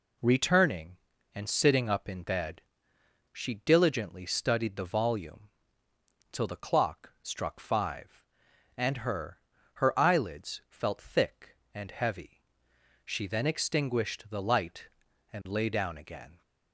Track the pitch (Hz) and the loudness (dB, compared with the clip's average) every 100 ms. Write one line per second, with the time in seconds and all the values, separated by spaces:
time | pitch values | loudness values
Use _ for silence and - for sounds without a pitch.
0 | _ _ 120 127 - 180 175 87 80 92 | _ _ 2 4 4 4 4 0 -10 -18
1 | _ _ _ 101 101 - 147 131 117 101 | _ _ _ -10 -4 4 4 4 2 -2
2 | - 92 87 92 80 82 _ _ _ _ | -2 -8 -4 -2 -4 -10 _ _ _ _
3 | _ _ _ - - 104 - 165 175 123 | _ _ _ -10 -8 -4 4 6 6 2
4 | 104 92 90 - - 117 113 98 90 107 | -6 -10 -6 -4 0 0 0 -4 -2 0
5 | 117 110 78 - 104 _ _ _ _ _ | 0 -2 -6 -14 -20 _ _ _ _ _
6 | _ _ _ - 104 85 - 160 92 - | _ _ _ -4 -4 -4 2 4 4 -2
7 | - _ - - 85 - - 110 90 69 | -20 _ -12 -6 -6 -6 0 0 0 -6
8 | - _ _ _ _ _ _ - 123 131 | -14 _ _ _ _ _ _ -4 -2 -2
9 | 117 92 78 - _ _ _ - 131 - | -4 -4 -6 -12 _ _ _ 0 2 4
10 | 156 175 98 76 - - _ _ 110 101 | 4 4 0 -8 -12 -14 _ _ -4 -4
11 | - - 110 _ - _ _ 104 101 - | -2 0 0 _ -20 _ _ -12 -10 -2
12 | 120 92 78 _ _ _ _ _ _ _ | -2 -2 -14 _ _ _ _ _ _ _
13 | - - 98 107 139 - - 156 139 120 | -10 -8 -2 0 0 -2 -2 0 2 0
14 | 107 - 101 104 98 120 85 - - _ | 0 -6 -8 -4 2 2 0 -12 -20 _
15 | _ _ _ 104 95 104 110 104 92 76 | _ _ _ -12 -4 -2 0 0 -2 -6
16 | 78 80 - - _ _ _ | -12 -14 -14 -20 _ _ _